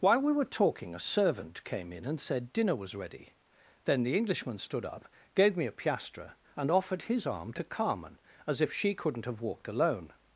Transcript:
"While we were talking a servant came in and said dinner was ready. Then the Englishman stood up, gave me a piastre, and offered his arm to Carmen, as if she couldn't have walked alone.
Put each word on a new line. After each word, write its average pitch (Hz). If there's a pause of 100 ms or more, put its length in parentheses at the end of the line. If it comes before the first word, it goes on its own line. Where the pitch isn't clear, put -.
"While 214
we 294
were 294
talking 131
a 90
servant 92
came 87
in 87
and 147
said 123
dinner 214
was 98
ready. 92 (500)
Then 139
the 127
Englishman 185
stood 110
up, - (280)
gave 196
me 160
a 107
piastre, - (220)
and 143
offered 180
his 233
arm 98
to 170
Carmen, 92 (280)
as 139
if 151
she 202
couldn't 127
have 113
walked 107
alone. 110 (220)